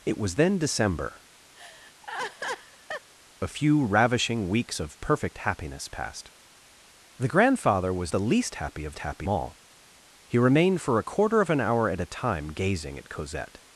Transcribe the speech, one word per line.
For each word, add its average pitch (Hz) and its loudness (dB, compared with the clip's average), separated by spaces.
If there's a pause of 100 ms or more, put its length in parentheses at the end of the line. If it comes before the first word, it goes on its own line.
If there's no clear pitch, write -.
It - -2
was 95 -2
then 180 4
December. 101 0 (2250)
A - -4
few 147 2
ravishing 113 2
weeks 113 0
of 76 -8
perfect - -2
happiness 76 -6
passed. - -12 (840)
The 127 -4
grandfather 127 2
was 90 -2
the 98 0
least 214 0
happy 76 -8
of 73 -10
happy 80 -6
all. 82 -4 (680)
He 120 2
remained 156 4
for 117 2
a 101 2
quarter 214 2
of 175 2
an 147 2
hour 113 2
at 90 -2
a 90 -2
time 82 -4
gazing 78 -2
at - -16
Cosette. 73 -10 (140)